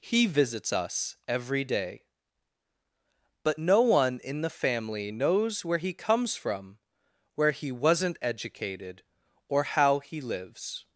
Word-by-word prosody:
He 235 0 +4
visits 140 - +1
us - - -2
every 125 +3 -1
day; 130 - -4 1.4
but 155 0 +1
no 185 +8 +5
one 130 - +4
in 140 +3 -6
the 165 - -1
family 110 -7 -2
knows 190 - +1
where 170 0 +1
he 185 +2 -3
comes 225 +5 +1
from, 95 0 -6 0.6
where 150 0 +4
he 145 -1 -7
wasn't 165 +7 +2
educated, 95 -5 -6 0.5
or 140 +1 +3
how 145 -1 +4
he 145 +2 -10
lives. 95 -8 -7
145 Hz, 130 wpm, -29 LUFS, 120-170 Hz, 1.4 s, no